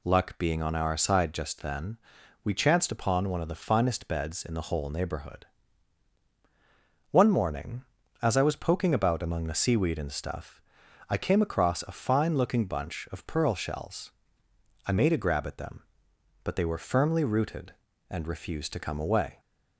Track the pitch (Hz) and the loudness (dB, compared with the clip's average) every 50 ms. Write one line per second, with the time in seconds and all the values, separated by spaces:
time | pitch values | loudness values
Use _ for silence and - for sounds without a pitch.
0 | _ 92 90 92 92 - - _ 90 82 80 80 80 80 80 80 80 80 80 78 | _ 4 4 4 4 2 -4 _ 0 0 0 0 0 -2 0 0 0 0 0 0
1 | - - 98 92 87 78 78 - 73 - - - - 76 71 71 80 98 113 _ | 2 2 4 2 2 0 -2 -6 -6 -8 -8 -8 -8 -6 -6 -6 -6 -8 -10 _
2 | _ - - - - - _ _ _ 107 98 - - 143 165 175 - - - - | _ -20 -20 -20 -20 -20 _ _ _ -4 -2 2 4 4 4 4 2 -2 -4 -4
3 | - 101 92 90 95 98 92 87 82 80 82 - - - 110 110 120 127 113 - | 0 2 2 2 2 0 -2 -2 -4 -4 -6 -10 0 2 4 4 4 2 0 -4
4 | - - 85 73 71 78 82 - - - 80 80 78 - 90 80 71 71 73 82 | -6 -4 -4 -2 -2 -4 -6 -10 -8 -6 -6 -6 -4 -2 -4 -2 -2 -4 -2 -4
5 | 92 82 80 73 69 67 60 - - _ _ _ _ _ _ _ _ _ _ _ | -2 -2 -4 -6 -8 -12 -16 -16 -20 _ _ _ _ _ _ _ _ _ _ _
6 | _ _ _ _ _ _ _ _ _ _ _ _ _ _ _ _ _ _ _ _ | _ _ _ _ _ _ _ _ _ _ _ _ _ _ _ _ _ _ _ _
7 | _ _ - 156 202 220 190 120 92 82 73 69 - 92 107 127 - _ _ _ | _ _ 6 6 6 8 6 4 2 2 -2 -4 -8 -8 -10 -10 -12 _ _ _
8 | _ _ _ _ - 117 110 135 139 151 147 - - - 175 - - 180 151 107 | _ _ _ _ 0 2 4 4 2 2 0 0 0 0 2 2 2 2 2 4
9 | 98 90 85 80 85 85 85 82 82 80 80 - - 123 120 107 95 85 82 78 | 2 2 2 0 0 -2 -2 -2 -2 -2 -2 -2 2 2 2 2 2 0 0 -2
10 | 73 71 - - - 76 71 73 - - - - _ _ _ _ - - - - | -4 -6 -8 -8 -8 -8 -8 -8 -10 -16 -20 -20 _ _ _ _ -20 -20 -20 -20
11 | - - 104 101 - - 190 214 214 - - - 90 87 87 - - - - - | -6 -4 -4 -4 2 2 4 4 4 2 2 2 4 4 2 -2 -8 -10 -12 -8
12 | - - 127 139 156 170 160 139 127 - - 120 107 92 - 71 73 78 - - | -2 0 2 2 2 2 2 0 0 2 2 0 0 0 -2 -6 -6 -6 -10 -12
13 | - - - - - - - 160 160 127 98 - - - - - - - - - | -10 -10 -12 -12 -12 -4 -2 0 2 2 0 -2 -4 -6 -6 -6 -8 -10 -14 -16
14 | - - _ _ _ _ _ _ _ _ _ _ _ _ _ _ _ - 95 92 | -16 -16 _ _ _ _ _ _ _ _ _ _ _ _ _ _ _ 0 2 4
15 | 123 165 170 127 98 90 80 73 71 76 - - - - - - _ _ _ _ | 4 4 2 2 2 0 0 0 -2 -4 -8 -8 -10 -10 -10 -16 _ _ _ _
16 | _ _ _ _ _ _ _ _ _ - - - 87 82 82 82 - - - 127 | _ _ _ _ _ _ _ _ _ -4 -2 0 0 0 -2 -4 -4 0 2 2
17 | 143 156 165 165 151 117 104 110 110 - - 73 - - - _ _ _ _ _ | 2 4 2 0 0 2 2 2 0 0 -4 -12 -14 -14 -20 _ _ _ _ _
18 | _ _ - 90 78 80 80 - - - 82 76 76 - - 87 - - 76 73 | _ _ -6 -6 -4 -4 -6 -6 -6 -6 -6 -6 -6 -6 -8 -8 -6 -6 -4 -4
19 | 78 87 110 107 78 67 - _ _ _ _ _ _ _ _ | 0 0 0 0 0 -2 -8 _ _ _ _ _ _ _ _